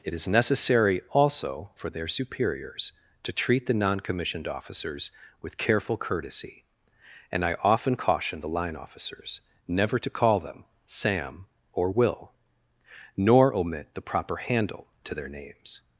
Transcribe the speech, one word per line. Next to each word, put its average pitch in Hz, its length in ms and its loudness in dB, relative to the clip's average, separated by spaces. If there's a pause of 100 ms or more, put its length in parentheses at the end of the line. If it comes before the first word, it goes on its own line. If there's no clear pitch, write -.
It 80 120 -6
is 85 160 -2
necessary 110 720 4 (100)
also 101 640 2
for - 160 -8
their 82 160 -6
superiors 82 840 -4 (320)
to - 80 -6
treat - 340 0
the 123 60 0
non 98 260 2
commissioned 87 480 -6
officers 71 640 -8 (300)
with - 160 -12
careful 107 400 0
courtesy, - 640 -6 (720)
and 87 120 0
I 85 180 0
often 113 340 4
caution 80 420 0
the 78 160 -6
line 85 220 -2
officers - 680 -12 (260)
never 101 300 0
to - 120 -2
call 110 300 4
them - 260 -12 (200)
"Sam" 82 600 -4 (280)
or 92 160 0
"Will," 101 460 0 (800)
nor 120 380 8
omit 85 400 -4
the 92 80 -8
proper 85 340 -4
handle 113 500 -4 (200)
to - 80 -8
their 71 160 -8
names. - 520 -10 (180)